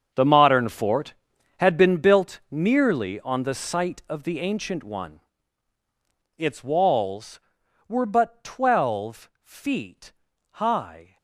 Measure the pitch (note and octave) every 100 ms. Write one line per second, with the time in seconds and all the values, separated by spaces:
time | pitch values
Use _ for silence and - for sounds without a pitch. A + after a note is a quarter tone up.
0 | _ - C3+ D3 C#3+ C3 A#2 - G#2 B2
1 | D3+ _ _ _ _ _ F#3+ D#3+ F#3 F3
2 | F#3+ G3+ F3+ - _ C#3+ F#3 C#4 C4+ D3
3 | F#2+ G2+ B2+ B2+ C3 C3 - F3 F3+ -
4 | _ D#3 D#3 D#3+ F3+ G#3 - F3 G#2 G2+
5 | E2+ D#2 _ _ _ _ _ _ _ _
6 | _ _ _ _ D#3 - B2+ D#3+ F#3+ B2+
7 | G2 G2 - - _ _ _ _ _ A#3+
8 | A#3 A3+ A3+ _ - - B3+ A3 C3 G#2
9 | G#2+ A2+ - _ _ - C#4 A#3+ G2 _
10 | - _ _ _ _ - A3+ G#3+ F#2+ E2
11 | E2+ _